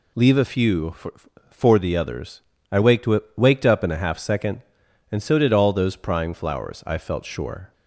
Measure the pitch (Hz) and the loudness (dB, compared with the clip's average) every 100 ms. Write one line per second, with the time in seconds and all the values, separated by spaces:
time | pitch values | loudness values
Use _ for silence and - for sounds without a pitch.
0 | _ 113 123 135 127 - 117 87 80 - | _ 2 4 4 0 0 0 0 -4 -8
1 | - _ _ _ _ _ 123 107 90 85 | -16 _ _ _ _ _ 4 4 4 -2
2 | 73 62 80 - _ _ _ 101 113 117 | -4 -8 -12 -18 _ _ _ 2 4 2
3 | 117 107 - - 127 135 127 107 90 80 | 2 -2 -2 0 2 4 2 2 -2 -4
4 | 87 80 - 104 104 113 _ _ _ _ | -6 -6 -6 -4 -4 -8 _ _ _ _
5 | _ 104 - 151 143 107 101 98 95 - | _ -8 -2 0 2 4 2 2 -2 -4
6 | - 85 82 85 80 69 50 50 - 80 | -6 -4 -4 -6 -6 -6 -10 -14 -8 -8
7 | - 78 - - 67 92 95 _ | -6 -8 -8 -10 -10 -10 -16 _